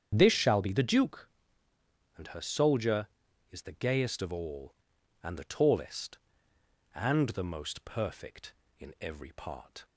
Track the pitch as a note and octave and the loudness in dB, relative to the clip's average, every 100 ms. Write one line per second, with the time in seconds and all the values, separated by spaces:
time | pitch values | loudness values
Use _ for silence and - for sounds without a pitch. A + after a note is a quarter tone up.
0 | _ G#2+ G#3 - B2+ G#2 G2 G2+ B2 B3 | _ 6 6 6 4 4 2 0 4 4
1 | C4 - - _ _ _ _ _ _ _ | 2 -2 -20 _ _ _ _ _ _ _
2 | _ - D#2+ E2+ - - D3+ C3 A2+ G#2+ | _ -16 -12 -10 -6 2 4 4 2 0
3 | G#2 _ _ _ _ - - E2+ B2 C3+ | -2 _ _ _ _ -16 -16 -4 0 0
4 | B2+ - F#2 F2 E2 C#2+ C2+ _ _ _ | 0 -4 -6 -4 -6 -8 -14 _ _ _
5 | _ _ F2 F#2+ - - D3+ G#2 C2 - | _ _ -10 -10 -12 2 4 4 -2 -12
6 | - - _ _ _ _ _ _ _ - | -12 -16 _ _ _ _ _ _ _ -4
7 | A2+ D3+ C3 G2+ F2+ D#2+ D2+ - - - | 0 2 2 -2 -4 -6 -8 -12 -8 -4
8 | G2 - - - - _ _ _ D2 - | -4 -6 -16 -16 -20 _ _ _ -16 -10
9 | E2+ D2+ C#2+ - - C2 - - - | -10 -10 -14 -12 -10 -10 -14 -20 -20